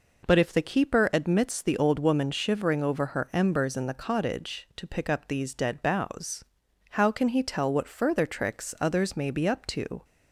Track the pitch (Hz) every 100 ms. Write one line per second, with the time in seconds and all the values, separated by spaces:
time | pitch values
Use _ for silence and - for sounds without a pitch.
0 | _ _ - 175 170 165 156 269 285 233
1 | 220 160 151 180 240 - - - 147 147
2 | 156 151 139 139 - 208 175 151 143 143
3 | 139 135 131 170 190 147 135 131 127 131
4 | - 233 139 - - - - - 175 -
5 | 160 147 - 139 135 - 127 143 139 190
6 | 117 - - - - _ _ _ _ -
7 | 214 220 247 254 262 - 135 143 - -
8 | 269 330 156 - 104 - - - 156 180
9 | 190 - 139 139 170 247 - - - -
10 | _ _ _